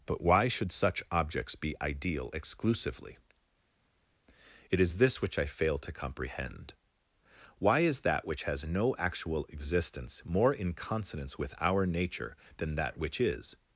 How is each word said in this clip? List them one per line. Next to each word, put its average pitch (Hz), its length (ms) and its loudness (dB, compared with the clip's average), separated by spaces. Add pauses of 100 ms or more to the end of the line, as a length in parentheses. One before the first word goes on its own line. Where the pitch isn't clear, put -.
But - 160 -2
why 95 260 6
should 110 240 0
such - 400 2
objects 78 440 0
be 76 260 -4
ideal 73 520 -4
exclusively? - 840 -2 (1500)
It 90 120 4
is 85 160 4
this 127 240 4
which - 180 -2
I 73 60 2
fail 76 340 0
to - 140 -8
comprehend. 67 800 -8 (840)
Why 110 200 6
is 165 220 2
that - 260 2
which - 160 -4
has 76 240 -2
no 98 320 2
actual 80 500 -2
existence 73 760 -2
more 104 280 4
in 90 200 -2
consonance 82 680 -6
with 71 220 -6
our 92 260 2
nature 85 500 -2 (200)
than 78 180 -4
that 76 220 -2
which 78 240 -4
is - 360 -2 (180)